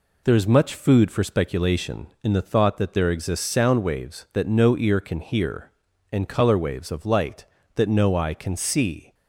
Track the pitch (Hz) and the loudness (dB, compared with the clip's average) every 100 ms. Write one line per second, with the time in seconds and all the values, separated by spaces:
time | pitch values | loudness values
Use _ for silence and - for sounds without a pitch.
0 | _ _ - 117 98 127 156 - - 127 | _ _ 2 2 4 4 2 -4 4 4
1 | 104 - 98 - 90 90 90 90 - 53 | 4 0 -2 -2 -2 -2 0 0 -4 -12
2 | - _ 110 98 - 110 104 - 98 101 | -14 _ -2 -2 0 0 0 0 -4 0
3 | 90 85 80 85 - 127 120 123 92 69 | 0 -2 -4 -6 -2 0 2 2 0 -6
4 | 64 - - 101 95 110 117 117 110 98 | -8 -16 -8 -4 0 2 4 2 0 0
5 | - 82 - 117 78 50 - _ _ _ | -2 -10 -4 -4 -4 -6 -16 _ _ _
6 | _ 101 95 - 120 101 78 65 - 80 | _ -6 -4 0 2 2 0 -6 -10 -10
7 | 104 110 73 - - _ _ - 104 107 | -2 -2 -2 -10 -20 _ _ -2 0 2
8 | 101 90 80 - 98 87 - 156 107 76 | 2 2 -2 -6 -8 -6 -4 -2 -2 -4
9 | - _ | -16 _